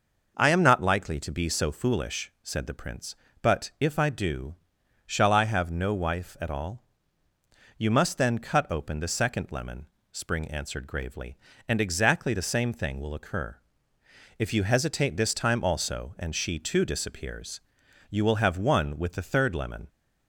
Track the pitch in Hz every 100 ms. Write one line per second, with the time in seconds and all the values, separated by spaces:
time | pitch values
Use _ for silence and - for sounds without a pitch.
0 | _ _ _ - 139 175 156 123 92 98
1 | - 76 - 78 82 - 80 - 127 104
2 | 58 - - _ - 78 65 71 - 58
3 | - - _ _ 117 113 - _ 151 151
4 | 151 113 95 67 69 82 _ _ _ _
5 | - - 104 104 110 104 87 85 98 104
6 | 82 87 87 - 80 71 80 120 _ _
7 | _ _ _ _ _ _ - _ 110 120
8 | 170 - 127 113 - 151 - 80 - 78
9 | 85 - 120 - - 71 60 62 - _
10 | _ - - 82 80 73 71 - 65 73
11 | 64 - 62 - - - - 113 104 85
12 | 110 170 143 95 - 120 120 113 76 67
13 | 73 76 - 95 62 - _ _ _ _
14 | _ - - - 110 110 95 123 156 -
15 | 139 85 110 - 117 117 92 85 - 60
16 | 60 - 82 80 - 80 - 180 190 69
17 | - - 65 57 58 - _ _ _ _
18 | _ 104 107 104 104 90 110 127 73 76
19 | 87 - - 139 135 80 64 57 62 _
20 | _ _